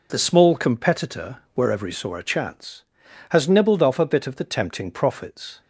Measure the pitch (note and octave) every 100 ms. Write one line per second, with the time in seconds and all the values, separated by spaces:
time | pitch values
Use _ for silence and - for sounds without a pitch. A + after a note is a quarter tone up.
0 | _ C3 - F3 F3 D3+ C#3+ A#2 - D#3+
1 | C3+ - E2+ B2+ _ - A#2+ G#2 G2 F2+
2 | G2+ F2 - E3 G#2 - - - _ _
3 | _ - - E3+ C#3+ G3 G#3+ G3+ C#3+ E3
4 | D#3 D3 - - E3+ - F2+ - F#2+ -
5 | C#3 - F2+ - - -